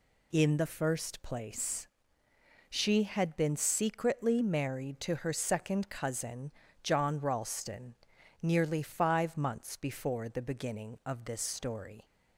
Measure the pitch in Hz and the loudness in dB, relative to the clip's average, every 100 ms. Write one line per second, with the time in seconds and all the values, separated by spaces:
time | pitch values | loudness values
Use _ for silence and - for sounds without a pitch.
0 | _ _ _ 160 151 151 160 - 156 160 | _ _ _ 4 6 4 0 2 0 0
1 | - - - 123 110 - - - - _ | -4 -10 -6 -6 -6 -6 -4 -4 -8 _
2 | _ _ _ _ _ - _ - 208 214 | _ _ _ _ _ -20 _ 0 4 4
3 | 202 208 180 151 151 147 - - 220 - | 4 0 0 2 0 2 0 2 0 2
4 | 240 - 226 233 226 156 135 131 135 139 | 0 2 2 4 4 2 0 -2 -6 -6
5 | - 170 165 151 - 180 - 196 196 - | -2 0 0 -2 0 0 0 -2 -2 -2
6 | 139 127 117 120 143 - - _ - 151 | -2 -2 -6 -8 -10 -12 -20 _ 2 4
7 | 143 151 143 120 110 - - 104 123 117 | 4 2 0 0 -2 -6 -6 -8 -10 -16
8 | _ _ - _ 165 170 160 160 147 - | _ _ -20 _ 2 4 4 0 -4 0
9 | 165 165 165 160 143 - - - 143 - | 4 4 2 0 -2 -2 -10 -6 -6 -4
10 | 147 120 113 120 120 127 127 107 110 120 | -2 -2 -2 -4 -4 -4 -4 -6 -10 -10
11 | - 123 120 113 - - 127 110 95 107 | -8 -8 -6 -6 -4 -4 -4 -6 -10 -16
12 | _ _ _ | _ _ _